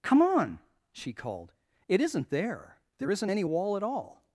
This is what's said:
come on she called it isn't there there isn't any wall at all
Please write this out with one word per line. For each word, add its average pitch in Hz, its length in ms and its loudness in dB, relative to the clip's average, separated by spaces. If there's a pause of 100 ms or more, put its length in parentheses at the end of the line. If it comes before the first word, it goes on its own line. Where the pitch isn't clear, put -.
come 277 200 6
on 240 380 2 (320)
she - 220 -10
called 92 400 -10 (340)
it 190 140 4
isn't 294 280 -2
there 160 500 -4 (180)
there 269 140 -4
isn't 202 220 -2
any 196 160 0
wall 180 320 -2
at 196 80 -4
all - 400 -8 (100)